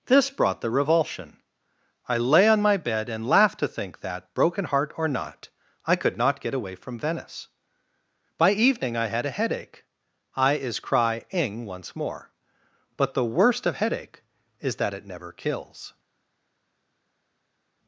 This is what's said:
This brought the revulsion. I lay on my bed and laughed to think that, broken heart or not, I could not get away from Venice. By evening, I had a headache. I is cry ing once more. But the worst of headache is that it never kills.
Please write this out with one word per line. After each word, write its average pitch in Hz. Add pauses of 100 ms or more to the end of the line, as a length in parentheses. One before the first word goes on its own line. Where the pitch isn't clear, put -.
This 269
brought 101
the 117
revulsion. 139 (680)
I 120
lay 143
on 220
my 208
bed 110
and 113
laughed 196
to 143
think 98
that, 92
broken 170
heart 143
or 160
not, 85 (360)
I 175
could 127
not 127
get 117
away 98
from 120
Venice. 151 (920)
By 175
evening, 208
I 117
had 117
a 143
headache. 170 (520)
I 135
is 131
cry 117
ing 120
once 92
more. 117 (640)
But 135
the 123
worst 170
of 151
headache 156 (360)
is 127
that 104
it 98
never 87
kills. - (1900)